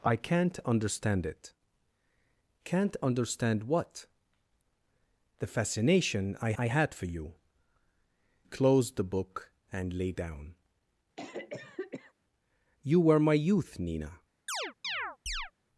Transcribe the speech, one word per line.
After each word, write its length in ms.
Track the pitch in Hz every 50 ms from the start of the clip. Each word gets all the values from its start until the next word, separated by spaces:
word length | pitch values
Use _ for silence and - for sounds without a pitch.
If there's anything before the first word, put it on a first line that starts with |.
| -
I 120 | 113 117
can't 420 | 113 - - 170 175 180 175 - -
understand 640 | - 131 117 110 110 101 - - - 110 101 92 82
it."" 260 | 78 - _ - - _ _ _ _ _ _ _ _ _ _ _ _ _ _ _ _ _ _ _ _ _ _ _
Can't 320 | - 170 185 202 202 - - -
understand 640 | 135 123 127 120 - - - 123 113 110 104 107
what?"" 420 | 120 156 170 - - _ - - _ _ _ _ _ _ _ _ _ _ _ _ _ _ _ _ _ _ _ _ _ _ _ _ _ _ _
The 60 | -
fascination 920 | - - 123 110 - - 110 110 143 185 185 - - - 101 95 98 98 -
I 120 | 113 113 107
I 120 | 110 123
had 260 | 120 120 151 160 - -
for 120 | - 95
you." 280 | 90 85 82 78 78 - _ _ _ _ _ _ _ _ _ _ _ _ _ _ _ _ _ _ _ _ _ _
Closed 520 | _ - - 135 131 135 135 120 - -
the 80 | - 98
book 480 | 92 95 95 92 _ _ - - _ _ _ _ _
and 220 | - 95 92 90 87
laid 240 | 90 92 92 87
down." 400 | - 87 82 80 71 73 87 87 _ _ _ _ _ _ _ _ _ _ _ _ - - - - - - - - - - - - - 392 381 - - - - _ _ _ _ _ _ _ _ _ _ _ _ _ _
You 180 | _ 131 156 180
were 180 | 170 160 156 151
my 140 | 151 156
youth, 460 | 151 151 151 175 214 185 - - - -
Nina." 420 | 90 85 80 78 76 78 87 - _ _ _ _ _ - - 740 508 339 - _ - 1047 807 640 466 381 587 _ _ - - - 960 698 _ _ _ _ _